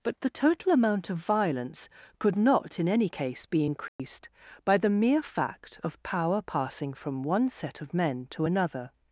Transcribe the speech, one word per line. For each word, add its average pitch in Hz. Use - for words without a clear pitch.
But -
the 269
total 330
amount 214
of 180
violence 160
could 202
not 226
in 170
any 214
case -
be 156
increased -
by 196
the 208
mere 233
fact -
of -
power 180
passing 139
from 135
one 202
set -
of 143
men 139
to 156
another. 160